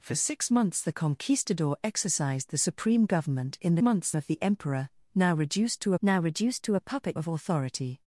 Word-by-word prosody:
For - - -6
six 300 -2 +1
months 235 -8 +3
the 165 - -3
"Conquistador" 160 - 0
exercised 150 -11 0
the 155 - -5
supreme 220 - +3
government 145 -8 -2
in 170 -1 +2
the 170 - +3
months 230 -8 +3
of 150 -2 -2
the 160 - -1
emperor, 140 -9 -1 0.2
now 180 -2 +4
reduced 175 +9 0
to 200 -4 +1
now 195 -2 +4
reduced 180 +9 -1
to 210 -4 +1
a - - +3
puppet 190 -7 -5
of 160 0 -5
authority. 145 -5 -3
170 Hz, 185 wpm, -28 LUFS, 150-210 Hz, 0.2 s, now